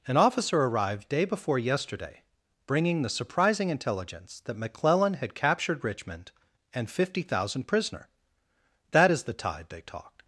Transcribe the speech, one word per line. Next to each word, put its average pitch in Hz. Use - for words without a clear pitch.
An 131
officer 185
arrived 104
day 151
before 160
yesterday, 113
bringing 165
the 117
surprising 196
intelligence 95
that 107
McClellan 170
had 127
captured 151
Richmond 92
and 117
fifty 185
thousand 104
prisoner; -
that 175
is 165
the 117
tide 80
they 85
talked. -